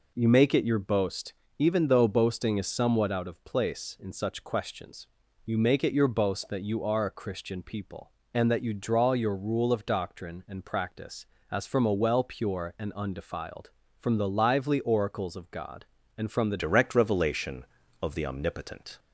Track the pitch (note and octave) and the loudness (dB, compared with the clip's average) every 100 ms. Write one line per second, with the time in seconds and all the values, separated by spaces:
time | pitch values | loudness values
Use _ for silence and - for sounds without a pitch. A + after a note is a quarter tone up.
0 | _ - A#2 B2 C#3+ C#3+ A2+ A2 G2 G2+ | _ 2 6 8 8 4 2 -2 2 2
1 | F#2 - - _ _ - D#3 F3+ D3+ B2+ | 2 -4 -14 _ _ 0 2 2 4 6
2 | A#2 A2+ A2+ - A2+ G2+ F#2 - A#2+ A2+ | 6 4 2 2 0 0 -2 -2 2 2
3 | G2+ F#2+ F2+ - - C3 G2 D2 - - | 2 -2 -6 -12 -4 -2 0 -4 -12 -12
4 | F#2+ - G2+ - - G#2+ - - - - | -12 -4 -6 -6 -4 -4 -4 -14 -18 -18
5 | - _ _ _ - A2 A2+ C3+ D#3 C#3+ | -20 _ _ _ -4 2 4 4 2 2
6 | C#3 A2+ G#2 F#2+ - G2 G#2 A2 G#2+ A2 | 2 2 0 -2 -6 -6 -4 -4 -2 0
7 | G2+ - - F#2 - F#2 - G#2+ - D2+ | -2 -6 -10 -10 -8 -10 -8 -10 -10 -14
8 | - _ _ A#2+ A#2 A#2 A#2+ G#2 G#2 A#2 | -16 _ _ 0 2 2 -2 -6 0 2
9 | B2 B2+ A2 F#2+ G#2 A2+ A#2+ A#2 - G#2 | 2 2 0 -2 -2 0 0 0 0 -4
10 | F2 - F2 E2+ - F#2+ - G2+ F#2 - | -4 -10 -12 -12 -10 -12 -6 -6 -6 -10
11 | - - - _ _ G2+ - C3+ A2+ G2+ | -16 -16 -20 _ _ -6 -2 2 2 2
12 | A2+ B2 B2 - G#2+ F#2 E2+ - G#2 G2 | 2 2 0 -4 -4 -2 -6 -8 -8 -6
13 | G2+ F2+ - E2+ E2 - - _ _ _ | -6 -6 -8 -10 -8 -12 -18 _ _ _
14 | B2 A2 G2+ G2+ A2+ C#3 C3 C#3+ A#2+ A2 | -2 0 0 2 2 2 2 0 2 2
15 | G2+ - F#2 F2+ E2+ F2 C#2+ - - _ | 0 -4 -8 -8 -12 -10 -10 -14 -18 _
16 | _ - G#2+ - G#2+ G2 F#2 G#2 B2+ A#2+ | _ -8 -4 0 0 0 4 4 4 2
17 | A2 F#2+ D#2+ C#2+ - C2 - _ _ _ | 4 2 2 -2 -8 -10 -16 _ _ _
18 | E2 D2 D2 C2+ D#2+ - - - - - | -6 -4 -6 -2 -4 -4 -12 -14 -16 -20
19 | _ | _